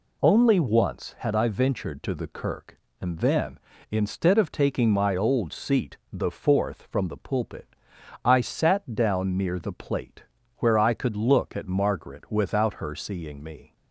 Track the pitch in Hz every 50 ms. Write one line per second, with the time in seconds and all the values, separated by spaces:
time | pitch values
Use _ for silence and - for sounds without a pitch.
0 | _ _ _ _ - 151 196 226 247 240 208 180 147 110 107 113 98 73 60 -
1 | - - - - - 117 104 107 117 117 101 98 127 135 131 - - 90 73 71
2 | - - 90 76 76 - _ - - 101 80 - _ - - _ _ _ _ _
3 | 92 90 85 82 226 262 165 143 82 - - - _ _ - - - _ - -
4 | 104 - - - - 170 196 220 190 - - - 143 143 - - 120 113 104 98
5 | 101 101 95 92 104 120 139 123 95 78 - - - - 135 135 87 71 - _
6 | _ _ - 87 92 87 - - - 147 147 127 73 67 - _ - _ - 107
7 | 95 85 73 67 _ - 139 127 117 _ - - - _ _ _ _ _ - -
8 | - - - - _ 117 127 127 127 - - - 160 160 190 202 _ - 110 110
9 | 117 104 98 92 95 95 92 92 98 90 90 90 - 104 90 _ - - 107 82
10 | 67 - _ - - _ _ _ _ _ _ _ - 117 110 107 107 117 120 _
11 | - 120 104 104 107 123 135 127 - _ - 101 - 87 92 95 98 104 101 87
12 | - - 67 - - _ 110 104 101 - - 104 110 107 - - - 76 76 -
13 | - - 101 90 82 76 71 71 73 80 78 67 - - _ _ _ _